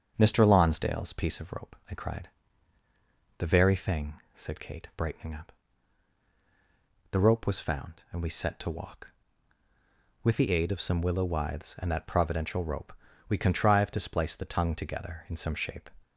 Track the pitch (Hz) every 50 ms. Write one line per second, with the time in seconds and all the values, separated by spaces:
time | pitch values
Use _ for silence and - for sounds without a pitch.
0 | _ _ _ - 110 110 - - 110 104 101 92 85 82 80 - - - - -
1 | - - - - - 82 - - 80 85 - - - _ - _ _ - - -
2 | - - 76 - 90 - _ _ _ _ _ _ _ _ _ _ _ _ _ _
3 | _ _ _ _ _ _ _ _ 90 80 95 87 90 98 98 - - - 85 78
4 | 73 73 76 - _ _ _ - - - - - - - 87 85 - - _ -
5 | 85 78 - - - 82 76 76 78 - _ _ _ _ _ _ _ _ _ _
6 | _ _ _ _ _ _ _ _ _ _ _ _ _ _ _ _ _ _ _ _
7 | _ _ - 98 92 110 113 113 - - - - - - 76 71 64 87 82 -
8 | _ _ - 87 82 80 - - - 80 - _ - 85 78 82 - - - _
9 | - - _ _ _ _ _ _ _ _ _ _ _ _ _ _ _ _ _ _
10 | _ _ _ _ _ 117 113 - 135 - 90 82 82 85 95 87 - - 87 87
11 | 85 90 87 92 92 87 85 78 76 78 78 76 - - - - - 87 80 76
12 | - - - 92 85 78 80 82 78 - - 95 85 80 71 73 - - - -
13 | _ - - _ _ - 107 98 - 95 87 - - 107 104 101 104 - - 104
14 | - - - 87 80 80 - - 90 - - 87 85 85 80 - - 76 - 69
15 | - 87 85 82 - - 87 - - 82 76 - - - - 80 _ - - -
16 | _ _ _